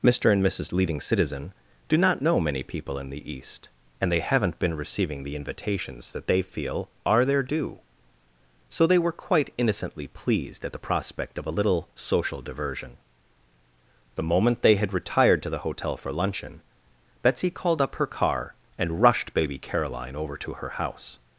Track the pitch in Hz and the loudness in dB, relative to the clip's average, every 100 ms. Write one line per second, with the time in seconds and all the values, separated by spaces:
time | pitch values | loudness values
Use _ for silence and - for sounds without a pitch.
0 | 123 - 110 101 95 - 76 90 90 76 | 6 6 4 6 4 0 -2 0 2 0
1 | - 104 78 69 78 - _ _ _ 160 | 0 2 0 -2 -10 -14 _ _ _ 2
2 | 185 165 147 139 78 67 - 80 - 69 | 2 2 0 2 2 -2 -4 -8 -4 -6
3 | 67 71 69 69 - - - _ _ _ | -6 -8 -8 -10 -10 -14 -16 _ _ _
4 | 92 85 - 135 101 - 90 78 73 - | 0 0 2 2 2 0 -2 0 -4 -2
5 | 85 71 69 73 71 - - 98 - 62 | -2 -2 -6 -6 -6 -6 -4 -4 -6 -10
6 | - 73 - 95 92 - 67 80 107 _ | -8 -6 0 0 0 -6 -4 -4 -6 _
7 | - 110 131 139 127 156 104 101 _ _ | 2 2 4 0 0 -2 -4 -8 _ _
8 | _ _ _ _ _ _ _ - 165 180 | _ _ _ _ _ _ _ 0 4 4
9 | 170 - - 175 135 - 120 101 90 - | 2 -4 0 0 0 0 0 2 -4 -6
10 | 71 - - 104 67 - 80 - - 85 | -10 -4 2 2 0 -8 -8 -8 0 0
11 | - - 67 - 76 85 104 87 - - | 0 -6 -6 -6 -4 0 2 2 -2 -12
12 | - 92 - 71 65 71 73 65 - - | 0 0 0 -6 -8 -6 -6 -6 -10 -18
13 | _ _ _ _ _ _ _ _ _ _ | _ _ _ _ _ _ _ _ _ _
14 | _ - 80 87 113 240 113 101 101 92 | _ -6 0 2 4 4 4 4 2 -2
15 | - - 120 87 82 78 82 76 82 69 | 0 4 4 4 0 -4 -4 -4 -4 -4
16 | - 73 98 98 60 - _ _ _ _ | -4 -2 -2 -2 -10 -16 _ _ _ _
17 | _ _ 123 - 180 - 175 160 135 - | _ _ 0 2 -2 0 0 2 0 0
18 | 143 - 87 65 65 - _ - 85 82 | -4 2 2 2 -6 -14 _ -4 -2 6
19 | 120 - - - 78 69 - 87 73 62 | 6 6 -2 0 0 -4 -4 -2 -2 -6
20 | 64 65 78 71 - 69 - - 76 - | -8 -6 -6 -6 -8 -8 -8 -4 -6 -6
21 | - - _ | -12 -12 _